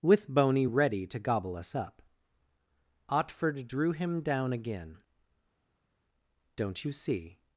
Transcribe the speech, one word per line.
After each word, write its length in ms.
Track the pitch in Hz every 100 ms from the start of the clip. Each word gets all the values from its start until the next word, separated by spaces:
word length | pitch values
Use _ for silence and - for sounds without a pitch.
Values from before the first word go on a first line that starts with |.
With 240 | 160 208 -
Boney 380 | 135 135 135
ready 420 | 131 123 143 104 92
to 140 | 117
gobble 360 | 101 113 92 87
us 200 | - 139
up!" 260 | 87 _ _ _ _ _ _ _ _ _ _ _ -
Otford 580 | 143 160 - 160 143 120
drew 240 | 131 165
him 300 | 156 175 170
down 320 | 147 135 131
again. 460 | 123 113 101 80 78 _ _ _ _ _ _ _ _ _ _ _ _ _ _ _ -
"Don't 280 | 101 92
you 80 | 147
see? 460 | 139 - 101 82 - _